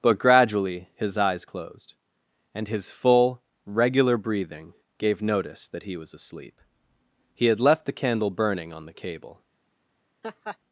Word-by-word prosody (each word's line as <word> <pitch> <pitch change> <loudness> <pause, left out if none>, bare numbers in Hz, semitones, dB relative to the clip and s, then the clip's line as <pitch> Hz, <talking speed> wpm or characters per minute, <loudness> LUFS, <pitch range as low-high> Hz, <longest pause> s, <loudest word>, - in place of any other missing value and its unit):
But 115 -4 +4
gradually 105 -8 +4
his 105 0 -5
eyes 95 -4 0
closed, - - -14 0.6
and 110 0 -7
his 105 -4 -6
full, 125 0 +3 0.2
regular 120 +4 +2
breathing 95 -7 -7 0.2
gave 105 0 -1
notice 105 -3 -3
that 85 - -11
he 95 -3 -9
was 80 -2 -14
asleep. - - -15 0.7
He 120 - 0
had 115 -1 +3
left 155 +4 +4
the 140 - -4
candle 115 -7 -2
burning 95 -5 -3
on 80 -1 -15
the 80 - -19
cable. 85 -3 -13
105 Hz, 140 wpm, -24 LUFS, 90-120 Hz, 0.7 s, But